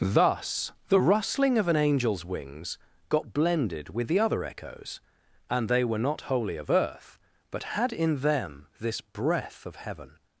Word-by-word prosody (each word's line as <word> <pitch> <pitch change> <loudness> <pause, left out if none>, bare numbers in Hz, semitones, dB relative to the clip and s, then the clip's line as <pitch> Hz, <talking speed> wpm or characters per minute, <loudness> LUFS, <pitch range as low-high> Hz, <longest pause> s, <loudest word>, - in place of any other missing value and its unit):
Thus, 95 - +2 0.2
the 195 - +7
rustling 225 +7 +3
of 205 - +1
an 170 - +4
Angel's 130 - +2
wings 80 -2 -7 0.3
got 155 - 0
blended 145 - 0
with 120 +2 -3
the 180 +5 +3
other 220 0 +2
echoes, - - -10 0.5
and 125 -3 -1
they 125 0 +4
were 115 -3 0
not 140 +6 -1
wholly 125 -6 -1
of 75 - -5
earth, - - 0 0.3
but - - -5
had 240 +2 +1
in 160 -7 0
them 95 - -1
this 115 0 -2
breath - - -3
of - - -11
Heaven. - - -10
130 Hz, 160 wpm, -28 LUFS, 105-165 Hz, 0.5 s, the